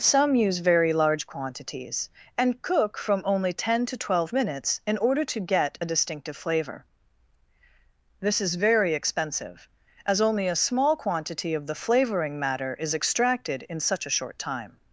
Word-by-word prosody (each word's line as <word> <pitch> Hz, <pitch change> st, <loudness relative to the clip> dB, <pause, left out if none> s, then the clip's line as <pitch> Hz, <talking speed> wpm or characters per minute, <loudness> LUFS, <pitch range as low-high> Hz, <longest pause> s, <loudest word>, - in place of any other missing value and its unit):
Some 280 Hz, 0 st, +6 dB
use 210 Hz, -7 st, +3 dB
very 170 Hz, -2 st, +4 dB
large 155 Hz, -1 st, +2 dB
quantities 135 Hz, -2 st, -6 dB, 0.3 s
and 250 Hz, -1 st, +1 dB
cook 250 Hz, -, 0 dB
from 200 Hz, -2 st, 0 dB
only 190 Hz, -2 st, 0 dB
ten 230 Hz, +6 st, 0 dB
to 255 Hz, +1 st, -6 dB
twelve 175 Hz, -5 st, -1 dB
minutes 200 Hz, -, 0 dB
in 215 Hz, 0 st, +1 dB
order 260 Hz, +8 st, +2 dB
to 225 Hz, -, -3 dB
get 185 Hz, -6 st, 0 dB
a -, -, -2 dB
distinctive 155 Hz, -3 st, -1 dB
flavor. 160 Hz, -5 st, -3 dB, 1.4 s
This 205 Hz, +2 st, +2 dB
is 180 Hz, -3 st, 0 dB
very 205 Hz, -3 st, +4 dB
expensive, 145 Hz, -, -3 dB, 0.4 s
as 200 Hz, +1 st, +3 dB
only 215 Hz, -3 st, +2 dB
a 175 Hz, -, 0 dB
small 265 Hz, -, +3 dB
quantity 165 Hz, -, -4 dB
of 150 Hz, -2 st, -3 dB
the 155 Hz, -, -4 dB
flavoring 200 Hz, -, +1 dB
matter 130 Hz, -1 st, -2 dB
is 160 Hz, 0 st, -2 dB
extracted 240 Hz, -, +1 dB
in 165 Hz, -2 st, -9 dB
such -, -, 0 dB
a -, -, 0 dB
short -, -, -2 dB
time. -, -, -7 dB
180 Hz, 160 wpm, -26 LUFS, 155-225 Hz, 1.4 s, Some